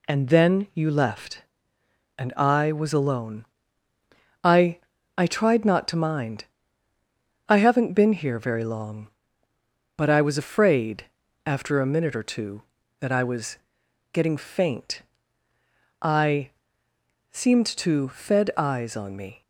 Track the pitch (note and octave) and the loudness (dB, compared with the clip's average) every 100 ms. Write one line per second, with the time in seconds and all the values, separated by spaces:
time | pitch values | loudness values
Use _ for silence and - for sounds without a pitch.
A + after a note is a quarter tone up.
0 | - C#3+ C3 E3 E3+ F#3+ G3+ - D#3 D3 | -2 -2 4 6 6 2 -2 -4 -2 0
1 | C3 - - - _ _ _ _ _ _ | 0 -2 -16 -18 _ _ _ _ _ _
2 | _ - B2+ - C#3 D3 D3+ D3+ D#3 D3+ | _ -10 -8 -2 2 2 0 -2 -2 0
3 | C#3+ B2+ A2+ G#2+ - _ _ _ _ _ | 0 -2 -6 -12 -16 _ _ _ _ _
4 | _ _ _ _ F3 F3 F3 E3+ _ _ | _ _ _ _ 4 6 4 -2 _ _
5 | _ - F3 - A3 A#3 G#3+ F3 - E3+ | _ -2 -2 0 2 2 2 0 0 -4
6 | D#3+ D3+ A2+ G#2+ - _ _ _ _ _ | -4 -4 -8 -10 -18 _ _ _ _ _
7 | _ _ _ _ - G#3 A3+ A#3+ A3+ F#3 | _ _ _ _ 2 4 6 4 2 4
8 | G#3+ G#3 C#3+ A#2 B2 A2+ A2+ A2 G#2+ G#2+ | 4 2 -2 -4 -4 -4 -4 -6 -8 -12
9 | G#2+ _ _ _ _ _ _ _ _ - | -16 _ _ _ _ _ _ _ _ -4
10 | D3+ D3 D3 C#3+ - - G#3 C3 A2 G#2+ | 2 2 2 -2 -4 2 4 4 -2 -10
11 | - _ _ _ - C#3 - C#3+ C3+ D#3 | -16 _ _ _ -6 -6 -2 -2 0 0
12 | E3 A2 G#2 - G#2 G#2 _ _ _ _ | -2 -6 -8 -8 -10 -10 _ _ _ _
13 | C3 B2+ B2 A#2+ A2 - _ _ _ _ | -2 -2 -2 -4 -8 -14 _ _ _ _
14 | _ - D#3+ D3 - - F3+ A#2 - - | _ -2 -2 -4 -6 -2 -2 -2 -10 -16
15 | _ _ _ _ _ _ _ _ _ _ | _ _ _ _ _ _ _ _ _ _
16 | D#3 D3+ D3+ C#3+ C3 _ _ _ _ _ | 0 2 2 0 -4 _ _ _ _ _
17 | _ _ _ - B3+ B3 G#3+ - F3 D3 | _ _ _ -4 2 2 2 -4 -2 0
18 | C3+ - - G3+ G#3 - D3 B2+ A#2 A2 | -2 -8 0 0 2 -2 -2 -4 -6 -8
19 | G2+ G2 G2 - | -10 -12 -14 -16